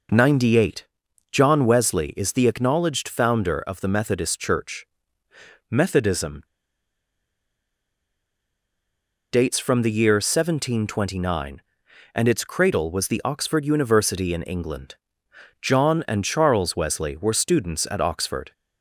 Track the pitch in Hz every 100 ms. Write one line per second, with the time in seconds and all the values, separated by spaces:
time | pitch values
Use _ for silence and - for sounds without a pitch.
0 | _ 110 135 143 120 117 101 - _ _
1 | _ _ _ - 139 151 117 120 117 90
2 | 73 - 98 - 120 - 127 156 170 143
3 | - - 117 117 90 73 - 95 95 104
4 | 107 92 82 - - 80 - - - _
5 | _ _ _ - - _ _ 117 180 151
6 | 101 90 80 73 - _ _ _ _ _
7 | _ _ _ _ _ _ _ _ _ _
8 | _ _ _ _ _ _ _ _ _ _
9 | _ _ _ 123 131 - - 123 113 107
10 | 110 104 - 160 165 151 - 113 107 -
11 | 95 95 90 82 69 69 _ _ _ -
12 | - - 117 113 - - 190 104 80 92
13 | - 117 - 147 - 160 143 151 123 110
14 | - 92 90 85 - 90 78 71 67 -
15 | _ _ _ - - _ - 131 147 165
16 | - 104 98 156 156 110 87 - 78 -
17 | 78 73 104 110 - 175 87 78 - 98
18 | 82 - - 65 67 _ _ _